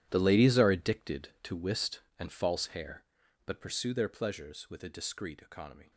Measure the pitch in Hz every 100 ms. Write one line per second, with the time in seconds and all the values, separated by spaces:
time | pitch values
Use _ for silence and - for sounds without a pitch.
0 | _ 98 92 104 127 123 107 92 - 107
1 | - 69 - _ - 90 92 107 - -
2 | _ _ 85 - 90 87 - 87 71 73
3 | _ _ _ _ - 95 131 - 123 123
4 | 104 - 107 98 73 76 - 85 87 -
5 | - - 95 71 - - 73 73 -